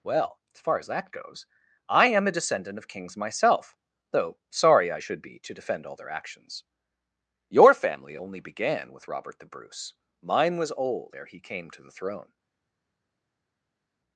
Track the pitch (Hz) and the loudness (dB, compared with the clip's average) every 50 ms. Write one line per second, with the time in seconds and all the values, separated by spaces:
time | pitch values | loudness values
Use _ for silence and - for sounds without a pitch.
0 | _ 95 127 156 127 - - _ _ _ _ - - 165 143 90 - - 120 170 | _ 0 0 0 0 -2 -6 _ _ _ _ -6 -2 -2 -2 -2 -2 -6 -6 -8
1 | - - - 90 - - - - - _ _ _ _ _ _ _ _ - 104 156 | -8 -8 -14 -14 -14 -14 -18 -18 -20 _ _ _ _ _ _ _ _ 2 4 6
2 | 220 254 226 202 196 202 165 165 - - 127 98 90 98 98 107 - - - 101 | 6 6 4 2 2 2 -2 -2 -2 -2 -4 -4 -4 -8 -12 -12 -14 -12 -14 -12
3 | 90 90 - 104 104 110 - - - 233 202 - - - _ _ _ _ _ _ | -12 -12 -8 -6 -6 -6 -2 2 4 4 4 2 -2 -12 _ _ _ _ _ _
4 | _ _ - - 92 98 - _ _ _ - - - 160 151 110 90 85 80 78 | _ _ 0 0 0 -2 -8 _ _ _ -4 4 6 8 8 8 6 2 -4 -6
5 | - - 95 76 73 67 58 - - - 104 - - - - 80 76 73 69 67 | -6 -8 -8 -8 -8 -18 -20 -18 -16 -14 -14 -12 -6 -6 -6 -6 -6 -12 -14 -14
6 | 64 67 78 78 - - - - _ _ - - _ _ _ _ _ _ _ _ | -12 -10 -10 -10 -10 -12 -18 -18 _ _ -18 -18 _ _ _ _ _ _ _ _
7 | _ _ _ _ _ _ _ _ _ _ - 135 196 262 277 - - 92 73 67 | _ _ _ _ _ _ _ _ _ _ 8 10 10 10 10 6 0 -2 -2 -4
8 | 67 71 76 73 90 98 95 90 - - 76 - 107 139 156 82 67 62 64 - | -12 -16 -12 -12 -12 -10 -12 -12 -14 -14 -8 -4 -2 -2 -2 -4 -6 -10 -18 -20
9 | - - 76 67 - - - _ - - - 65 57 - - - - - _ _ | -12 -8 -8 -8 -8 -12 -16 _ -20 -18 -18 -18 -18 -16 -16 -16 -16 -16 _ _
10 | _ _ _ _ - 87 95 127 151 175 175 170 165 147 - - 131 131 117 87 | _ _ _ _ -6 -2 0 2 2 0 0 -4 -4 -6 -4 -4 -4 -2 -4 -4
11 | - - - 67 - - - 87 - - 110 92 85 82 - - 69 67 - - | -8 -12 -16 -18 -18 -16 -18 -20 -16 -12 -12 -12 -12 -14 -20 -20 -20 -20 -16 -10
12 | 92 95 104 92 - _ _ _ _ _ _ _ _ _ _ _ _ _ _ _ | -8 -8 -8 -8 -14 _ _ _ _ _ _ _ _ _ _ _ _ _ _ _
13 | _ _ _ _ _ _ _ _ _ _ _ _ _ _ _ _ _ _ _ _ | _ _ _ _ _ _ _ _ _ _ _ _ _ _ _ _ _ _ _ _
14 | _ _ _ | _ _ _